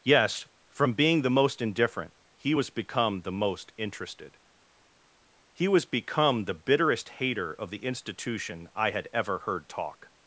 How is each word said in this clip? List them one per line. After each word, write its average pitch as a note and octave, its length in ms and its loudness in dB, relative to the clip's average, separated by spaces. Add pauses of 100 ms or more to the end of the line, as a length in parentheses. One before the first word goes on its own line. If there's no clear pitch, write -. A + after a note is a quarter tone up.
Yes; B2 440 4 (200)
from B2+ 280 0
being D#3 260 4
the B2+ 80 2
most C3+ 320 4
indifferent, A2 520 0 (220)
he D3 200 -2
was C#3+ 180 0
become G#2+ 520 -2
the F#2 100 -6
most G2 440 -4
interested. F#2+ 600 -10 (1160)
He F3+ 140 -2
was G3 180 4
become B2+ 600 0
the F#2 100 -4
bitterest C#3 540 0
hater G#2+ 440 -6
of G2 160 -10
the G2+ 140 -10
institution G#2+ 960 -8
I G#2+ 140 0
had F#2 220 -6
ever G2+ 280 -2
heard F2+ 280 -6
talk. - 420 -10 (160)